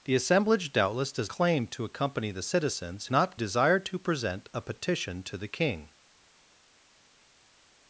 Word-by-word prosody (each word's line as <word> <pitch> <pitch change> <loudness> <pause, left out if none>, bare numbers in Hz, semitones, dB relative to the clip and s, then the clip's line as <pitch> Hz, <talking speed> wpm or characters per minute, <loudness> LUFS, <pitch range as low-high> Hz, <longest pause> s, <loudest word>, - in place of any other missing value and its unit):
The 130 -2 +2
assemblage 180 - +4
doubtless 130 +8 +2
does 125 -7 -4
claim 165 - +1
to 115 - -6
accompany 110 -2 -3
the 95 -1 -8
citizens 105 - -2
not 165 +6 +3
desire 120 - +4
to 185 -1 -6
present 115 - -3
a - - -4
petition 100 - -4
to - - -8
the 105 - -8
King. 100 - -2
130 Hz, 135 wpm, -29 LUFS, 105-175 Hz, -, assemblage